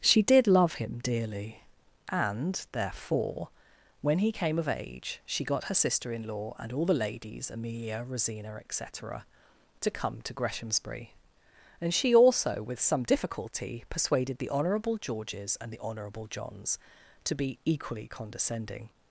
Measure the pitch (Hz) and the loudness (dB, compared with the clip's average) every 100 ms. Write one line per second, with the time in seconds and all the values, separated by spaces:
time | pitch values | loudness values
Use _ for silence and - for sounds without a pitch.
0 | - 214 208 262 240 185 170 - 117 117 | 6 6 8 8 10 8 6 2 -6 -4
1 | 127 117 110 104 107 - - _ _ _ | -2 0 -2 -4 -8 -12 -20 _ _ _
2 | - 185 107 104 160 185 - 123 98 - | -4 0 0 0 -2 -4 -6 -4 -4 -6
3 | - 143 98 - - - - - _ _ | -2 0 0 -4 -10 -14 -20 -20 _ _
4 | 143 165 214 - 165 160 156 65 - - | 0 4 2 2 0 0 0 -2 -4 -10
5 | - - - - 143 143 - 190 135 - | -10 -10 -6 -4 0 -2 0 0 2 0
6 | 123 113 110 107 107 - 117 127 170 151 | -4 -6 -6 -6 -6 -8 -6 -2 2 2
7 | 107 117 110 120 - 113 117 117 113 110 | 0 -4 -10 -10 -8 -6 -6 -6 -6 -6
8 | 123 127 117 107 104 110 - - - - | -4 -4 -4 -4 -8 -12 -8 -8 -8 -10
9 | 107 107 - _ - _ _ _ 214 - | -8 -8 -10 _ -20 _ _ _ -4 0
10 | 117 113 - 123 120 - 113 - 117 113 | -4 -4 -10 -4 -2 -2 -2 -4 -2 -10
11 | 113 - - _ _ - - - 170 170 | -10 -18 -20 _ _ -20 -20 -4 -2 2
12 | 254 233 247 247 - 107 110 123 - 143 | 8 10 10 8 -2 -2 -4 -2 2 2
13 | 120 - - - 104 - 98 117 - - | 2 2 0 -6 -6 -6 -6 -8 -6 -4
14 | - 135 127 123 120 143 165 214 226 220 | 2 2 0 -4 -2 0 0 0 0 -4
15 | - 110 107 101 101 - 113 107 110 110 | -4 -6 -6 -8 -4 -6 -6 -6 -6 -6
16 | 104 107 110 107 110 98 101 - - - | -8 -8 -8 -8 -8 -8 -6 -6 -8 -20
17 | - - - 143 135 117 - 151 - 113 | -20 -10 -4 -2 -2 0 0 0 -2 -8
18 | 110 - 110 - - 117 104 104 110 _ | -8 -10 -10 -4 -4 -2 -4 -8 -12 _
19 | _ | _